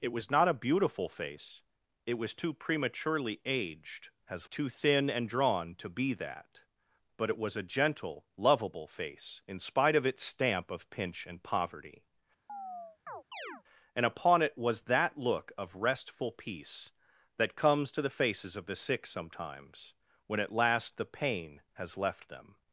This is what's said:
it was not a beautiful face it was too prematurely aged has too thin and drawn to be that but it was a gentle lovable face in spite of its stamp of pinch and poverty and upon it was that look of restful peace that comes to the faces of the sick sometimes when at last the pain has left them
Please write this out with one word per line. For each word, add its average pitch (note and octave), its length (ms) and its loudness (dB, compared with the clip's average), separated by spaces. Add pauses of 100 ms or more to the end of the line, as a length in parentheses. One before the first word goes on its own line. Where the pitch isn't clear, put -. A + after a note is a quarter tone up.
it A#2+ 100 0
was A#2 200 -4
not D#3 160 8
a E3+ 60 4
beautiful C3+ 540 2
face - 540 -10 (460)
it A#2+ 80 2
was A2+ 180 -4
too D#3+ 220 -4
prematurely D3 920 0
aged F#2+ 640 -4 (140)
has - 260 -8
too D3 180 -2
thin C#3 400 4
and A#2 220 0
drawn G2+ 460 2
to - 120 -10
be B2 240 -2
that - 520 -10 (520)
but A2 140 0
it - 80 0
was G#2+ 180 -2
a G2 140 -6
gentle C3+ 560 0 (100)
lovable G2+ 500 4
face - 640 -8
in F#2+ 120 -8
spite D3 360 4
of C3 100 6
its - 160 0
stamp G#2 480 0
of F2+ 200 -8
pinch F2+ 360 -6
and F2 160 -12
poverty - 600 -4 (1900)
and A#2+ 100 2
upon E3+ 360 4
it D3 140 0
was A#2 260 0
that D3 360 2
look A#2+ 400 0
of F#2+ 160 -8
restful A#2+ 560 -2
peace - 640 -10 (440)
that A2 200 0
comes D3 340 4
to D#3 120 -2
the C#3 140 -2
faces G2+ 380 0
of F#2 120 -8
the G2 100 -4
sick - 320 -2
sometimes D2+ 840 -10 (340)
when G#2+ 100 0
at G#2 140 -2
last A#2 460 2
the G#2+ 80 -2
pain E2+ 560 -4 (100)
has F2+ 260 -8
left F#2+ 300 -2
them C2+ 260 -16 (180)